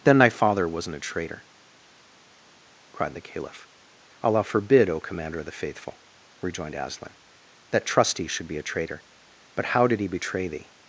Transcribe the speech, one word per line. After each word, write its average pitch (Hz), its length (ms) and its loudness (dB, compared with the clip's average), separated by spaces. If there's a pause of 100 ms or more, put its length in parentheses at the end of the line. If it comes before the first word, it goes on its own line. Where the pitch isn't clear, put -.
"Then 139 160 8
thy 127 120 10
father 101 400 2
wasn't 82 260 -6
a 73 40 -10
traitor," - 460 -8 (1500)
cried 73 220 -6
the 76 60 -12
Caliph. - 480 -12 (540)
"Allah 110 220 2
forbid, 107 440 4
O 80 120 -2
Commander 80 400 -8
of 76 60 -10
the 80 60 -12
Faithful," - 460 -10 (420)
rejoined 85 340 -8
Aslan, 67 380 -10 (580)
"that 113 160 0
'Trusty' - 400 2
should 82 220 -8
be 80 100 -6
a 73 40 -6
traitor! 80 400 -6 (540)
But 123 100 -4
how 123 200 4
did 117 140 2
he 98 80 -2
betray 92 400 -4
thee?" 76 220 -10 (180)